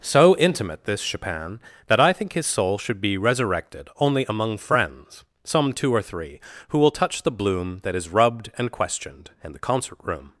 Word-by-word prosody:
"So 180 +2 +8
intimate, 170 +1 0
this 105 -1 -2
Chopin, 80 +7 -6 0.3
that 110 - +4
I 170 - +8
think 190 +1 -6
his 165 -4 -2
soul 95 +2 +1
Should 110 0 -5
be 100 -1 0
resurrected 115 -5 -1
only 140 -2 +2
among 110 0 -2
friends - - -1 0.2
Some 145 -5 +1
two 130 0 -1
or 115 - +3
three, 85 -5 -11 0.3
who 150 - 0
will 150 0 +6
touch 185 +4 -1
the - - 0
bloom 95 -4 -3
That 90 - -4
is 90 -2 -5
rubbed 115 +2 +2
and 120 -1 -3
questioned - - -5
in - - -13
the - - -19
concert - - -3
room." 70 +1 -7
110 Hz, 190 wpm, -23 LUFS, 95-140 Hz, 0.3 s, So